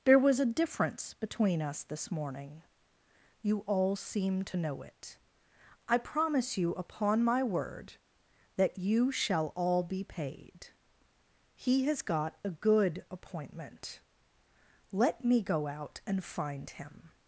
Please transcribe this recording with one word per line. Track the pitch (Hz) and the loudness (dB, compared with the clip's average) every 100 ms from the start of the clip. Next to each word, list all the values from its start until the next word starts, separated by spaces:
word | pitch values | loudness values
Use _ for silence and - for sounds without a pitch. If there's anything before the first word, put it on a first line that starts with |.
There | - 269 | 8 8
was | 277 254 | 8 4
a | 254 | 2
difference | 226 330 - 160 - - | 2 -2 0 -2 -2 -14
between | - 214 - 202 165 | -8 -8 0 2 2
us | 151 143 | -2 -6
this | - 156 - | -10 -10 -6
morning. | 160 143 135 139 156 _ _ _ _ _ _ _ _ | -6 -4 -8 -12 -16 _ _ _ _ _ _ _ _
You | 208 208 - | -2 -2 0
all | 190 190 | 2 2
seem | 196 - 214 190 185 | 0 -4 -2 0 0
to | 190 | -2
know | 180 160 143 | -2 -2 -4
it. | - _ - - _ _ _ _ - - - | -10 _ -20 -20 _ _ _ _ -20 -20 0
I | 240 | 0
promise | - 294 320 294 247 - | 2 0 2 2 0 0
you | 170 | 0
upon | - - - 208 214 | -2 -8 -2 2 4
my | 233 247 | 2 2
word | 254 175 - - - - _ _ _ _ _ | 2 0 -4 -10 -14 -20 _ _ _ _ _
that | - 185 - | 0 0 2
you | 185 226 254 | 0 2 2
shall | 262 - 170 156 - | 0 0 0 0 0
all | 180 180 | 2 2
be | 175 190 | 0 -4
paid. | 196 - 143 - - 175 - _ _ _ _ _ _ _ _ | -6 -6 -6 -8 -18 -20 -20 _ _ _ _ _ _ _ _
He | _ - 262 | _ 0 2
has | 262 294 | 2 -2
got | - 262 156 - | -2 -2 -2 -4
a | 202 | -8
good | 165 214 214 190 151 - | 0 4 4 4 -2 -12
appointment. | 180 - 165 143 160 143 - - - _ _ _ _ _ _ _ _ _ | -16 -10 -10 -10 -12 -12 -14 -16 -16 _ _ _ _ _ _ _ _ _
Let | 190 269 - | 2 2 2
me | 240 240 | 2 2
go | 196 160 147 | 2 -2 -2
out | 147 151 - - | -6 -10 -12 -4
and | 190 | -4
find | - - 147 143 143 | -4 -6 -6 -6 -10
him." | - 147 - 165 _ | -14 -16 -16 -20 _